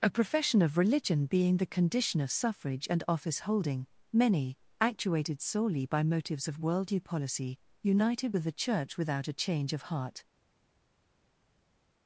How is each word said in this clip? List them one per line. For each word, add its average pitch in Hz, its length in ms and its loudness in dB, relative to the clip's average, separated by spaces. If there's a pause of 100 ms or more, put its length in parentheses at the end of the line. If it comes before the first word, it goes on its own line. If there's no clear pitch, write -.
A 196 60 4
profession 233 540 2
of 156 160 2
religion 180 480 2
being 180 300 4
the 180 200 -2
condition 175 440 0
of 135 100 -2
suffrage 143 580 -4
and 175 180 0
office 160 340 -2
holding, 147 440 -2 (260)
many, 185 460 2 (240)
actuated 170 600 0
solely 190 460 -2
by 151 180 0
motives 160 420 -2
of 156 140 -6
worldly 180 400 -2
policy, 135 580 -6 (240)
united 214 540 2
with 170 100 0
the 160 80 -2
church 175 460 -2
without 147 280 -2
a 147 80 -4
change 147 380 -2
of 151 120 -6
heart. 131 420 -6 (1800)